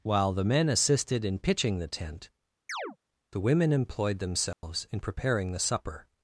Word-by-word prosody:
While 100 -3 +2
the 95 0 -1
men 145 +11 +4
assisted 135 -3 +3
in 95 -2 -2
pitching 125 - +1
the 85 -2 -5
tent, 80 0 -9 1.0
the 100 - -4
women 150 - +4
employed 105 -7 0
themselves 90 -2 -3
in 105 - -5
preparing 100 -3 -2
the 90 - -6
supper. - - -2
105 Hz, 155 wpm, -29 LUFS, 95-130 Hz, 1.0 s, men